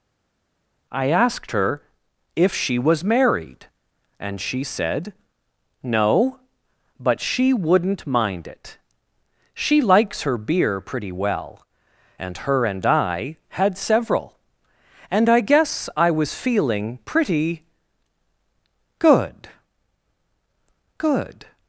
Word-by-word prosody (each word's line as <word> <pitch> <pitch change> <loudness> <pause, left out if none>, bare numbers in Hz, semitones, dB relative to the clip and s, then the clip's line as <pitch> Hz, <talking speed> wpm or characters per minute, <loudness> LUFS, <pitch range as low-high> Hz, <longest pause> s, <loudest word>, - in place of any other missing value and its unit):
I 135 +1 -1
asked 235 +9 +1
her - - -1 0.5
if 180 +2 +2
she 125 -1 0
was 155 +6 +1
married 205 - +1 0.5
and 100 -1 -7
she 130 +8 -3
said - - -4 0.7
No 125 - +2 0.6
but - - 0
she 260 +1 +2
wouldn't 185 - +1
mind 105 - -1
it. - - -18 0.8
She 300 0 +3
likes 205 -3 +3
her 135 -5 -1
beer 110 - -1
pretty 105 -3 -7
well 100 +3 -5 0.5
and 90 -1 -8
her 135 -3 0
and 95 -4 -4
I 125 - 0
had 190 0 0
several 220 +4 0 0.8
and 225 +2 +2
I 235 +1 +6
guess 295 +4 +2
I 170 +2 +4
was 155 -2 -1
feeling 125 - -1
pretty 170 - -1 1.4
good 320 -2 +3 1.5
good. 310 -3 -2
160 Hz, 100 wpm, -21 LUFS, -, 1.5 s, I